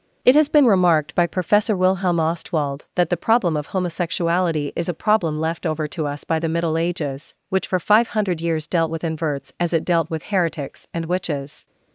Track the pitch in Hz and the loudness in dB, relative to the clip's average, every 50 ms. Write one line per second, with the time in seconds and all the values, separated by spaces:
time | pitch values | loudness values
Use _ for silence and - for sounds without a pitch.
0 | _ _ _ _ _ 247 269 294 302 - - 294 277 240 202 185 185 175 165 156 | _ _ _ _ _ 4 4 4 4 4 4 4 6 6 4 4 4 4 4 2
1 | 147 - - - 175 170 - 185 170 - 208 208 - - 208 180 185 185 190 180 | 0 -2 0 0 0 0 0 -4 0 2 2 2 2 0 0 2 2 2 2 2
2 | 196 180 170 170 160 160 170 165 - - - 156 147 139 139 139 - _ _ - | 0 0 0 2 0 0 -2 -4 -6 -4 -2 -2 0 -2 -4 -8 -10 _ _ -2
3 | 175 - 175 - - - 220 240 202 175 156 151 147 - - 190 180 175 - - | 0 0 -2 -4 0 0 0 2 2 0 -2 -2 -4 -2 -4 -2 -2 -2 -2 -4
4 | 175 165 - - 175 165 170 185 185 170 160 151 147 147 - - 170 175 170 _ | -4 -4 -2 -2 0 0 2 2 0 0 0 -2 -4 -2 -4 -4 -4 -4 -4 _
5 | - 214 214 214 - 160 151 151 160 160 170 - - 160 156 156 156 147 - - | 0 0 0 2 0 -2 -2 -2 -2 -2 -4 -2 -4 -4 -2 -2 -4 -4 -4 -4
6 | 151 147 143 143 - - 165 160 165 160 160 170 170 160 156 165 170 175 175 - | -4 -4 -4 -6 -4 -2 -2 0 0 0 0 0 -2 0 0 0 0 -2 -2 -2
7 | 151 139 135 139 - - _ _ _ _ 190 190 - - 196 180 - - 208 226 | -4 -4 -4 -6 -10 -14 _ _ _ _ -2 -2 -2 0 -4 -4 2 4 4 4
8 | 240 - - 220 202 196 175 156 165 170 160 156 - - - 170 165 160 165 160 | 4 2 -2 -2 0 0 -2 -2 0 -2 -2 -2 -2 0 0 0 0 0 -2 -4
9 | - 160 160 151 165 151 143 139 - - _ _ 175 165 175 160 165 - 175 165 | -2 -4 -2 -2 -2 -2 -2 -4 -6 -12 _ _ -2 0 0 0 0 2 0 0
10 | 160 - 165 156 - - 208 190 175 165 - - 139 131 _ - - _ - 170 | 0 -2 -4 -6 -4 -2 0 0 0 0 -2 -4 -8 -8 _ -16 -18 _ -6 -6
11 | 165 156 180 185 - - 151 139 139 127 - - - _ _ _ _ _ | -2 -2 -4 -4 -2 -4 -4 -4 -4 -8 -12 -16 -20 _ _ _ _ _